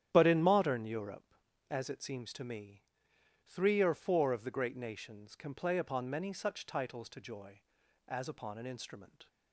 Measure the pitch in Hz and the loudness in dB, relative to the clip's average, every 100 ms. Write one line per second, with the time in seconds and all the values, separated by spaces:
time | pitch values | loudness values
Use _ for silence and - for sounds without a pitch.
0 | _ 175 165 165 170 202 165 120 110 110 | _ 8 8 6 6 6 4 -2 -4 -6
1 | 104 95 _ _ _ _ _ 139 131 135 | -6 -12 _ _ _ _ _ -6 -6 -10
2 | - 131 113 - 120 113 104 98 _ _ | -8 -8 -10 -10 -8 -8 -12 -20 _ _
3 | _ _ _ _ _ - 196 208 185 147 | _ _ _ _ _ 2 4 6 4 2
4 | - 175 139 120 117 120 123 131 120 104 | 2 4 4 2 -2 -2 -2 -2 -8 -8
5 | - 104 104 - 147 135 175 180 151 131 | -12 -16 -18 -12 -12 -4 0 0 0 -2
6 | 127 147 196 190 208 - - 151 127 120 | -2 -4 -4 -4 -4 -6 -6 -4 -4 -8
7 | 113 131 - 104 101 98 _ _ _ _ | -12 -14 -12 -12 -12 -20 _ _ _ _
8 | - 131 131 - 110 104 123 123 - 107 | -6 -6 -6 -8 -8 -6 -8 -10 -12 -14
9 | 92 _ - _ _ | -16 _ -20 _ _